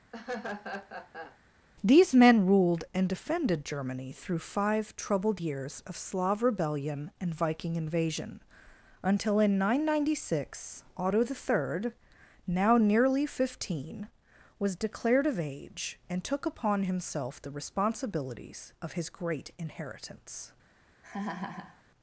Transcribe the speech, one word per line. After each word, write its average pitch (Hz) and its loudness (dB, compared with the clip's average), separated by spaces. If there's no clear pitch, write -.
These 294 8
men 240 10
ruled 175 4
and 185 0
defended 190 -2
Germany 131 -6
through 170 -4
five 208 -2
troubled 196 -2
years 143 -6
of 180 -10
Slav 190 -2
rebellion 151 -2
and 175 -4
Viking 165 -2
invasion, 160 -2
until 202 2
in 208 4
nine 214 2
hundred 311 0
ninety 294 -2
six - -16
Otto 190 2
the 240 -2
Third., 185 -2
now 196 4
nearly 254 4
fifteen, 175 -4
was 202 0
declared 233 2
of 262 0
age, 147 -8
and 180 -4
took - -4
upon 208 0
himself 175 -4
the 143 -10
responsibilities 160 -4
of - -10
his 170 -6
great 165 -6
inheritance. - -12